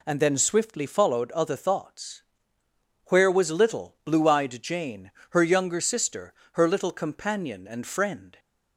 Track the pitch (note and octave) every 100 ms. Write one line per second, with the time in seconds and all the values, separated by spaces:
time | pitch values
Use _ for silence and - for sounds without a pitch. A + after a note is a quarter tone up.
0 | - D3 D3 C#3 - G#3+ G#3+ D#3 C#3 -
1 | G3+ A#2+ A#2+ E3 D#3 C3+ - F#3 - -
2 | - - _ _ _ _ _ _ _ _
3 | _ F#3 F#3+ F#3 E3 D#3+ A3 C3 F2 _
4 | - D#3+ D#3 D3 C#3 B2 - F3 D3+ G2+
5 | F#2+ _ _ F3 E3+ F#3 F#3 E3+ - A#3+
6 | - G#2+ F2+ _ _ - E3 F#3+ F#3 -
7 | D#3+ C#3+ G3+ G#3 D#3+ G2 F#2+ A#2 A#2 -
8 | G3+ C3+ F#2+ _ _ _ _